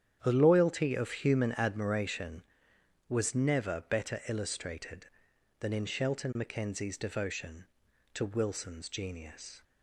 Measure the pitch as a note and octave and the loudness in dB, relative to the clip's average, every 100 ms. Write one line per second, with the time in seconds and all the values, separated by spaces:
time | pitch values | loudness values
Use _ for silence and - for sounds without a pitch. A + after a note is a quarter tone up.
0 | _ _ B2+ B2 D3+ F3+ E3+ - D3 B2+ | _ _ 2 8 8 8 6 2 0 0
1 | A#2 - C#3 C3+ A#2 A#2 A2+ G#2 G#2 G#2+ | -2 0 4 4 4 2 0 0 0 0
2 | G2+ - E2+ E2 - _ _ _ _ _ | -2 -4 -8 -10 -16 _ _ _ _ _
3 | _ B2 G#2+ B2+ C3+ C#3+ G2+ E2+ - A2 | _ 0 2 2 4 2 0 -6 0 0
4 | - G#2+ - A2 G2 - F2+ D#2+ - E2 | 0 -6 -4 -4 -4 -6 -8 -8 -10 -14
5 | - _ _ _ _ _ G#2+ G#2+ G#2 - | -16 _ _ _ _ _ -2 -2 -2 0
6 | C3 C3+ C3+ A#2+ A2+ - G#2 G2 G2+ G2 | 0 0 -2 -4 -4 -4 -4 -4 -6 -4
7 | G#2 - G2 - E2+ D#2+ - _ _ _ | -4 -2 -2 -4 -8 -14 -18 _ _ _
8 | _ - G#2+ G#2+ A2 - F#2+ E2 - - | _ -6 -2 0 0 -2 -8 -10 -8 -6
9 | F#2+ E2+ D#2 - - - _ _ | -6 -8 -12 -14 -16 -18 _ _